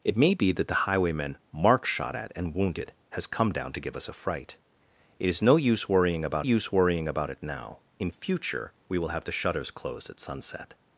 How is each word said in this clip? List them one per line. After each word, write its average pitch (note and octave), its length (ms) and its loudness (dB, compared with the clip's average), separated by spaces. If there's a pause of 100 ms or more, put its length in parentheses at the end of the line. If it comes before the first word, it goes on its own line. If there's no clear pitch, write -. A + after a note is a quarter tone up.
It G2 140 2
may D#3 160 6
be G2+ 200 4
that F2+ 140 0
the F#2 60 -2 (120)
highwayman E2 520 0 (160)
Mark G#2+ 320 4
shot - 300 -4
at A2+ 200 -10
and E2 200 -4
wounded F#2 380 -2 (180)
has - 160 -2
come A2+ 240 0
down C2 220 -6
to - 60 -8
give C#2 160 -6
us - 120 -6
a D2+ 60 -12
fright. - 440 -8 (640)
It F#2 100 2
is F2 120 -2
no B2+ 160 8
use B2 300 2
worrying F2 380 4
about D2+ 220 -2
use A#2 300 0
worrying F2 380 4
about D2 220 -2
it C#2 100 -10
now; B1 380 -8 (200)
in F#2 120 -2
future - 640 -6 (140)
we F#2 100 0
will E2 100 0
have D#2+ 160 -4
the E2 80 -6
shutters D#2+ 380 -2
closed - 400 -10
at - 100 -16
sunset. - 540 -8 (240)